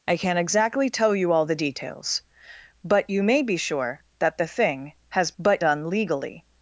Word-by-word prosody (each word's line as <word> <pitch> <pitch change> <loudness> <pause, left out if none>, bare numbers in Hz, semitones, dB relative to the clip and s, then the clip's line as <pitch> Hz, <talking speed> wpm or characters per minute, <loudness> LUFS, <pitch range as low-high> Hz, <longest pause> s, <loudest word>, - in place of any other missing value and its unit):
I 175 - +2
can't 175 0 0
exactly 220 +9 +2
tell 220 -3 +2
you 180 -3 +1
all 160 -2 +4
the 165 +1 -1
details, 150 -4 -3 0.6
but 200 +3 +2
you 195 0 0
may 255 +8 +4
be 200 -9 -1
sure 140 -4 -3 0.2
that 160 -1 +1
the 175 - -1
thing 150 - -1 0.2
has 185 -4 +1
but 195 0 +2
done 155 0 +1
legally. 195 -8 -3
175 Hz, 180 wpm, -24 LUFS, 160-205 Hz, 0.6 s, all